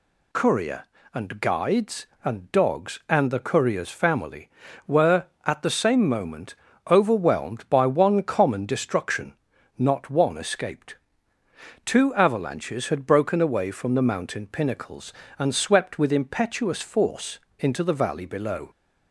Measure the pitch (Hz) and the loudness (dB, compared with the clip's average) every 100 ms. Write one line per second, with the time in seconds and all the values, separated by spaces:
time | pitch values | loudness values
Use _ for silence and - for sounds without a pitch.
0 | _ _ _ - 247 127 80 65 - _ | _ _ _ 0 2 2 -2 -8 -12 _
1 | _ 127 98 107 113 82 104 226 214 - | _ -10 -8 -4 -2 -2 0 -2 -2 -12
2 | - _ - 107 90 196 160 73 95 - | -16 _ -8 -8 -2 0 2 -2 -10 -16
3 | - 160 135 127 - 165 123 98 82 - | -2 0 2 -2 0 2 2 -2 -6 -2
4 | 170 143 76 73 - _ - - - 147 | 0 0 -4 -14 -20 _ -20 -20 0 2
5 | 160 180 175 _ - 151 170 - 220 254 | 4 2 -2 _ -6 -2 -4 0 0 2
6 | 180 113 87 78 104 - _ _ - 180 | 2 0 -6 -12 -16 -20 _ _ 2 4
7 | 208 226 170 92 73 113 - 135 131 139 | 4 2 2 2 -2 -12 0 2 4 4
8 | 196 202 196 - 180 101 104 131 - 170 | 4 2 0 2 2 2 -4 -6 -2 -4
9 | - - 69 _ _ _ _ - 131 139 | -2 -6 -8 _ _ _ _ -2 0 0
10 | - 139 156 80 82 - 113 78 - - | -2 0 0 -2 -10 -8 -8 -10 -20 -20
11 | _ _ _ _ _ _ - - - 240 | _ _ _ _ _ _ -20 -14 2 2
12 | 269 202 175 110 80 73 - 113 - 147 | 4 4 4 2 -6 -10 -8 -8 -4 -4
13 | 131 147 147 170 165 110 95 - 123 127 | 6 4 6 0 0 0 -2 -4 0 2
14 | 123 98 87 104 104 - 147 110 - 71 | 2 0 -6 -10 -10 -4 -2 -4 -10 -16
15 | - - - - 139 131 - 196 175 - | -18 -20 -20 -4 -2 -2 2 2 2 -2
16 | 147 143 135 - 226 - 214 - - 226 | 2 2 0 -2 -2 -2 -4 -4 -4 0
17 | 160 - - - _ _ 143 127 175 143 | 0 -2 -14 -14 _ _ -2 0 -2 0
18 | 104 76 87 98 107 87 71 _ _ _ | -2 -2 -8 -6 -6 -6 -10 _ _ _
19 | _ | _